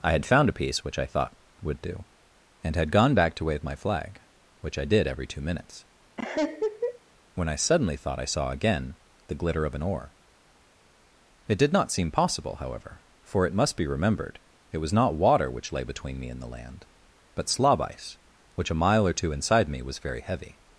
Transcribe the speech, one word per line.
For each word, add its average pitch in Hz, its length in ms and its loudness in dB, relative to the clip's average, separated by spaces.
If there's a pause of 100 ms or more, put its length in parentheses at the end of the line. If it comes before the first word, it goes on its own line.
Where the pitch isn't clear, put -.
I 87 80 2
had 78 140 2
found 131 240 6
a - 40 -2
piece 65 300 -4
which - 140 -6
I 69 80 0
thought 65 300 -2 (260)
would 73 200 -4
do, - 240 -10 (580)
and 80 120 -2
had 80 160 0
gone 120 220 6
back 85 220 4
to 80 100 -6
wave 76 180 -2
my 69 120 -6
flag, 98 440 -6 (420)
which - 180 -8
I 71 60 -4
did 101 220 4
every 65 200 -6
two - 140 -10
minutes, - 440 -8 (1500)
when 82 140 -2
I 76 80 -2
suddenly 120 400 2
thought 65 220 -6
I 64 60 -4
saw 67 240 -2
again 71 460 -2 (320)
the - 80 -6
glitter 78 300 0
of 73 100 -4
an 73 80 -4
oar. 82 300 -6 (1300)
It 104 120 2
did 147 140 4
not - 180 2
seem 82 200 0
possible, - 460 0
however, - 440 -10 (220)
for 92 220 2
it - 80 0
must - 240 0
be 82 100 0
remembered 71 520 0 (320)
it 80 80 -4
was 78 140 -2
not 110 220 4
water 87 340 4
which 60 220 -8
lay 67 120 -2
between 65 360 -8
me 62 100 -8
and 62 140 -10
the 62 60 -12
land, 60 360 -14 (500)
but 80 140 -4
slob 127 320 4
ice, - 360 -8 (380)
which 85 160 -2
a 80 100 0
mile 101 260 6
or 85 60 2
two 82 180 -2
inside 76 380 2
me 65 140 -6
was 65 160 -8
very 64 220 -6
heavy. - 380 -8 (200)